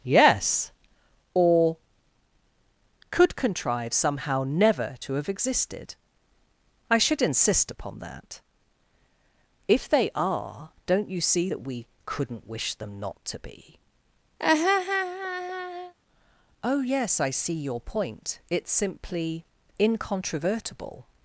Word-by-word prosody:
"Yes; - - +6 0.6
or 170 -2 +5 1.3
could 355 0 +5
contrive 120 - -2
somehow 140 -2 +1
never 160 - +2
to 135 - -5
have 145 +1 -3
existed. 245 +6 -2 0.9
I 230 - +6
should 305 +7 +3
insist - - +5
upon - - -12
that. - - -13 1.3
If - - +3
they - - +4
are, 155 +2 -4
don't 190 +3 +1
you 185 -1 -5
see 175 +2 +3
that 190 - -5
we 125 -3 -9 0.2
couldn't 120 -6 -6
wish 110 0 -4
them 100 -2 -12
not 100 -2 -10
to - - -5
be?" - - -19 2.8
"Oh 275 +3 +1
yes; 255 -5 0
I - - +1
see 160 +5 -2
your 130 -4 -5
point; 205 - -6
it's 175 - -2
simply 170 -5 -3 0.3
incontrovertible." 205 -2 -2
170 Hz, 105 wpm, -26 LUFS, 135-210 Hz, 2.8 s, Yes